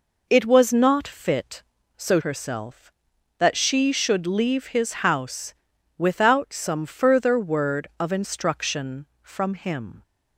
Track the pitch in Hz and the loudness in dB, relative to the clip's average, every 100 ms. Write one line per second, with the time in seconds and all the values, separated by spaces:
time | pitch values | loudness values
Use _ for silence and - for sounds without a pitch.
0 | _ _ _ 247 226 254 240 240 254 277 | _ _ _ 4 6 6 6 4 4 2
1 | 277 - - 135 - - _ _ _ _ | -4 -8 -2 -2 -4 -18 _ _ _ _
2 | - 180 156 143 - 117 110 _ _ _ | 0 0 0 -8 -8 -8 -10 _ _ _
3 | _ _ _ _ 175 - - 262 269 269 | _ _ _ _ 0 2 -2 0 0 -2
4 | - 196 170 202 233 262 - 240 226 - | 0 -2 0 -2 0 -2 -2 -4 -4 -2
5 | 185 147 127 - - _ _ _ _ - | 0 0 -4 -12 -14 _ _ _ _ -2
6 | 180 - 220 269 - - - 156 151 - | -2 2 4 4 0 -8 -6 -4 -6 0
7 | - 262 240 247 180 156 143 143 - _ | 2 4 2 0 0 -2 -2 -4 -8 _
8 | 170 190 202 - 175 151 - 147 135 135 | -4 -4 -6 -4 -4 -2 -6 -6 -8 -10
9 | 143 _ _ - 190 190 185 147 107 - | -14 _ _ -6 -4 -4 -6 -8 -10 -16
10 | _ _ _ | _ _ _